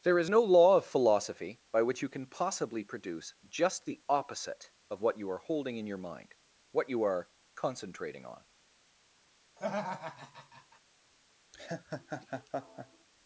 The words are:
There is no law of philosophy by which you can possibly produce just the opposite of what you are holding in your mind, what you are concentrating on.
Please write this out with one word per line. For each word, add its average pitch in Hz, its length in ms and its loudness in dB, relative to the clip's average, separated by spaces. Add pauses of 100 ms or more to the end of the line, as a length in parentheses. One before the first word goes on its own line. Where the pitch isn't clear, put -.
There 175 140 4
is 170 140 0
no 220 120 6
law 185 360 8
of - 80 2
philosophy 104 720 2 (140)
by 113 80 6
which 123 200 0
you 139 60 -2
can 135 180 -10
possibly 131 600 -4
produce 92 500 -10 (140)
just 180 360 -2
the - 240 -10
opposite - 640 -4 (180)
of 98 100 -8
what 107 160 2
you 101 140 -6
are 92 80 -4
holding 131 400 -4
in 107 80 -6
your 98 180 -6
mind, 78 300 -14 (360)
what - 200 -2
you 117 120 0
are 95 280 0 (240)
concentrating 87 720 -8
on. - 200 -16 (4000)